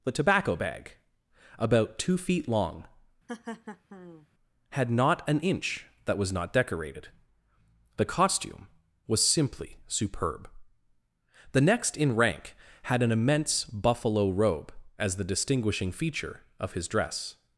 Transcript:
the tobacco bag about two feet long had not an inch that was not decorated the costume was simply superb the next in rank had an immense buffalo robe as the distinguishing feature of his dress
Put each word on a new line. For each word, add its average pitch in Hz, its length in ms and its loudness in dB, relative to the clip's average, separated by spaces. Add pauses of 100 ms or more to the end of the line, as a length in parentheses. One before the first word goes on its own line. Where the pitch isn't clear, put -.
the 131 80 0
tobacco 151 440 2
bag - 380 -6 (640)
about 113 400 2
two 180 180 2
feet 180 300 0
long 90 400 0 (1800)
had 123 200 -2
not 131 380 2
an 151 100 2
inch - 460 -2 (200)
that 95 120 0
was 95 140 0
not 87 200 -4
decorated 80 580 -2 (880)
the 110 80 4
costume - 600 0 (380)
was 107 180 2
simply - 520 0 (100)
superb - 640 -4 (1000)
the 135 100 4
next 214 340 2
in 139 200 2
rank 107 400 0 (280)
had 123 200 2
an 117 80 4
immense 143 540 2
buffalo 107 680 2
robe 90 420 0 (240)
as 95 180 -2
the 98 160 -4
distinguishing 104 600 0
feature 139 500 -6 (160)
of - 160 -6
his 87 140 -6
dress - 480 -4 (220)